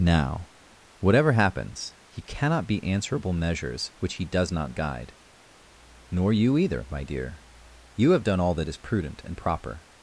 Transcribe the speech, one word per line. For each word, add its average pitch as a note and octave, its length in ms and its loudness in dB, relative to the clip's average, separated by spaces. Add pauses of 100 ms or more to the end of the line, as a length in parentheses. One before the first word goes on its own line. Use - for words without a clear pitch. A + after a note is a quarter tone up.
Now, E2 460 2 (520)
whatever B2+ 340 6
happens, F2 600 0 (140)
he - 140 -12
cannot C#3+ 480 -2
be G#2 160 0
answerable F#2 480 -2
'measures E2 640 -2
which - 160 -4
he F#2 100 -4
does F2+ 280 0
not D2+ 200 -4
guide:' C2+ 400 -6 (960)
nor F#2 240 2
you A#2 240 4
either, D#2 320 0
my C#2 140 -6
dear; C2+ 400 -8 (540)
you B2 140 4
have A#2+ 120 4
done F#2+ 160 2
all F2 160 2
that D#2 140 -2
is D#2+ 80 -8
prudent D#2+ 480 -4
and F2 120 -10
proper. - 480 -6 (180)